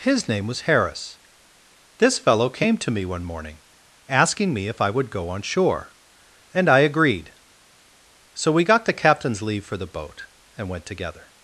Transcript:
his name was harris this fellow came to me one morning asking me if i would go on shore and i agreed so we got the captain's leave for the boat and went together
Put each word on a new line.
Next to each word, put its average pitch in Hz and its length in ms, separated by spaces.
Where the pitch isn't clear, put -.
his 262 260
name 104 200
was 123 140
harris 104 580
this 247 200
fellow 120 300
came 220 300
to - 120
me 104 140
one 90 180
morning 80 380
asking 156 460
me 98 120
if 110 140
i 101 100
would 123 200
go 87 180
on 95 140
shore - 520
and 180 160
i 131 100
agreed 143 540
so - 180
we 165 140
got 220 220
the 170 80
captain's 139 480
leave 107 240
for 107 100
the 92 100
boat - 420
and 98 140
went 90 160
together 87 460